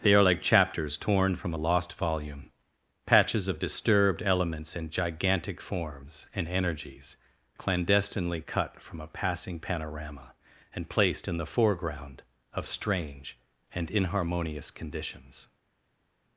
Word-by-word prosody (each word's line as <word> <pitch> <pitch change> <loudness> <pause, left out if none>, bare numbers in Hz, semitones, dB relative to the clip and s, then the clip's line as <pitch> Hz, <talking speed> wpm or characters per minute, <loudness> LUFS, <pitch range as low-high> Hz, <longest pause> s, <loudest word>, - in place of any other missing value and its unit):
They 100 -1 +8
are 100 - +9
like 90 -3 +4
chapters 75 -2 +4
torn 95 +1 +2
from 85 -1 -5
a 80 - -3
lost 85 +2 +1
volume 75 -4 -4 0.5
patches 95 -4 +5
of 85 -5 -2
disturbed 100 -4 +3
elements 85 -5 0
and 80 -1 -6
gigantic 90 +2 0
forms 75 -5 -7
and 95 -4 -2
energies 90 -4 -3 0.4
clandestinely 90 -2 +1
cut - - -3
from 80 - -12
a 80 - -10
passing 90 0 -2
panorama 75 -5 -7 0.4
and - - -6
placed - - +2
in 85 - -2
the 80 - -4
foreground 85 - -1 0.3
of - - -4
strange 75 -9 -2 0.4
and 85 -1 -3
inharmonious 85 -6 -1
conditions. 80 -3 -8
85 Hz, 125 wpm, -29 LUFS, 80-95 Hz, 0.5 s, are